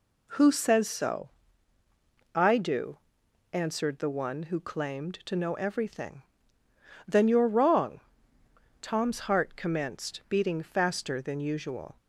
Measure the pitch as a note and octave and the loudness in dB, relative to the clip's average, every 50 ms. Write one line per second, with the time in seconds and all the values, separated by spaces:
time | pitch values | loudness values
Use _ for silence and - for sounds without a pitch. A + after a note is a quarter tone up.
0 | _ _ _ _ _ _ - - C#4+ D4 C#4 - - - A3+ A3+ G#3+ - - - | _ _ _ _ _ _ 2 6 6 6 6 4 2 4 4 4 2 0 -4 -4
1 | C#3 A#2+ A#2 - - - _ _ _ _ _ _ _ _ _ _ _ _ _ _ | -4 -4 -4 -6 -8 -14 _ _ _ _ _ _ _ _ _ _ _ _ _ _
2 | _ _ _ _ _ _ _ E3 F3 G3+ A#3 B3 F3 F3 C#3 A#2+ - - C#3+ _ | _ _ _ _ _ _ _ 4 4 4 4 4 2 0 -2 -2 -4 -6 -12 _
3 | _ _ _ _ _ _ _ _ _ _ - F3+ E3+ D#3+ - - D#3+ D3+ C#3 - | _ _ _ _ _ _ _ _ _ _ -4 -4 -4 -2 -2 -2 -2 -4 -2 -2
4 | - D3 C#3 C#3 C3+ B2+ C3 D3 E3 D#3 F3+ E3 - - - D#3+ D3 C#3 C#3 C3+ | -4 -4 -2 -2 -4 -4 -4 -6 -6 -6 -6 -6 -6 -6 -6 -4 -4 -4 -4 -6
5 | D3 E3+ F#3 - - - G3 F3+ F3 E3+ E3+ - F#3+ G3+ - B3 A3+ G#3 - - | -8 -8 -10 -10 -10 -4 -4 -2 -2 -2 -4 -4 -6 -4 -4 -4 -6 -6 -6 -10
6 | C3+ F#2 - C#3 _ _ _ _ _ _ _ _ _ _ _ _ _ - - - | -12 -12 -12 -18 _ _ _ _ _ _ _ _ _ _ _ _ _ -20 -20 -20
7 | - - - G#3 A3 A3 A#3 A#3+ A#3+ A#3 G#3 A3+ C4 D#4+ E4+ G#3+ C#3 - - - | -10 2 4 4 6 6 6 4 4 4 4 4 4 6 4 4 2 -2 -8 -16
8 | _ _ _ _ _ _ _ _ _ _ _ _ _ _ _ _ - - A3 A3 | _ _ _ _ _ _ _ _ _ _ _ _ _ _ _ _ -10 -4 -2 0
9 | A#3 A#3+ A3+ - - - G3 F#3 E3 - - - - E3+ E3 D#3 C#3+ C3 G2+ - | 0 -2 -4 -6 -2 0 2 2 2 -2 -6 -6 -4 -2 -2 0 -2 -4 -6 -10
10 | - - - - _ _ G3 G3 G3 F#3 E3 D#3+ D#3+ - - G3 F3+ F3+ F3 - | -12 -12 -12 -14 _ _ 0 0 0 0 -2 -4 -6 -4 0 0 0 0 0 -4
11 | - - C3+ C3 C3 - C#3 C#3+ C#3+ D3 D3+ D3+ - D#3 C3 G#2 D#2 - - _ | -6 -4 -6 -4 -4 -6 -6 -4 -2 -4 -4 -4 -6 -8 -8 -8 -10 -14 -18 _
12 | _ | _